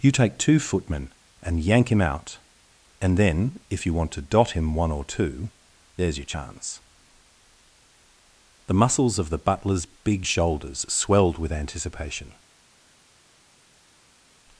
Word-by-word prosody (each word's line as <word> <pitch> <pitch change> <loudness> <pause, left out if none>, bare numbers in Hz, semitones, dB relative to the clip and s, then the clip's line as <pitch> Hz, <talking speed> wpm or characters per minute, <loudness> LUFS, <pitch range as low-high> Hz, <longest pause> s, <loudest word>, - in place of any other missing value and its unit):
You 140 0 +7
take 125 -6 +2
two 155 +1 +6
footmen 85 - -4 0.3
and 85 -1 -2
yank 120 +9 +4
him 105 -2 +5
out 90 - -3 0.6
and 90 -1 +2
then 105 - +2
if 100 - -5
you 90 - 0
want 80 -1 -2
to - - -8
'dot 110 +11 +4
him 80 -3 -2
one' 80 0 0
or 70 -2 -6
two, - - -4 0.5
there's 85 -6 -1
your 70 - -9
chance." - - -8 1.9
The 95 - +1
muscles 120 0 +4
of 85 -6 -3
the 80 - -4
butler's 95 -2 0
big 100 -4 -3
shoulders 85 -4 0
swelled 100 -5 +4
with 80 0 -5
anticipation. 75 -1 -7
90 Hz, 130 wpm, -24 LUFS, 80-105 Hz, 1.9 s, You